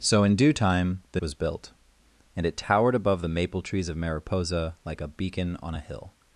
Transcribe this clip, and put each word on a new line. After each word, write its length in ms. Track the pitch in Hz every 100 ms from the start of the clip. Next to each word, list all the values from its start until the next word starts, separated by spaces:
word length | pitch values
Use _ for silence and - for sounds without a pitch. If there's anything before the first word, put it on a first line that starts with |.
So 200 | - 107
in 120 | 101
due 160 | 101 143
time 520 | 147 98 90 90 92 _
the 100 | 92
Was 140 | 82
built 380 | - 82 82 - _ _ _ _ _ _
and 80 | -
it 140 | 85 -
towered 380 | - 104 120
above 260 | 123 101 92
the 140 | 85
maple 260 | 82 87 92
trees 260 | - 98 85
of 80 |
Mariposa 800 | 80 82 78 - 95 82 87 80 80
like 160 | 80 80
a 80 | 73
beacon 500 | - 95 92 90 87
on 140 | 82
a 80 | 80
hill. 320 | - 71 90 _ _